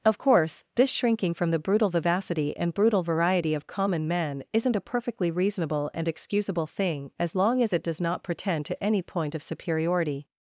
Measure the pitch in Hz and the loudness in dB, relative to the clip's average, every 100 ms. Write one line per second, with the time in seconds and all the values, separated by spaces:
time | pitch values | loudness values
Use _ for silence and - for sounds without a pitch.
0 | 214 208 277 226 160 - _ - 262 - | 2 2 4 4 4 -4 _ 2 2 4
1 | 240 226 180 170 170 165 170 214 208 170 | 2 2 0 0 0 0 2 2 2 2
2 | 160 180 - 160 147 - 170 185 220 208 | 0 0 -2 -2 -2 -2 -2 2 2 2
3 | 165 160 170 185 160 151 - - 202 170 | 0 0 2 2 0 -2 -4 -2 0 0
4 | 156 175 156 139 - 226 247 220 - 240 | 0 -2 -2 -6 -2 0 0 -2 -2 -4
5 | 233 - 175 165 190 196 156 151 147 - | -4 -2 -2 0 0 0 -2 -2 -2 -2
6 | 165 - - 202 196 170 156 - 190 147 | -4 -4 -2 -2 0 -2 -4 -2 -2 -2
7 | 139 - 175 190 202 254 233 170 170 160 | -8 -4 -2 2 2 2 2 0 -2 -2
8 | 170 170 - 170 202 160 147 - 208 208 | -2 -2 -4 -4 -2 -2 -4 -4 0 0
9 | - 180 151 151 - 156 - 160 160 180 | 0 -4 -2 -4 -6 -6 -2 0 0 0
10 | 156 139 - _ | 0 -4 -8 _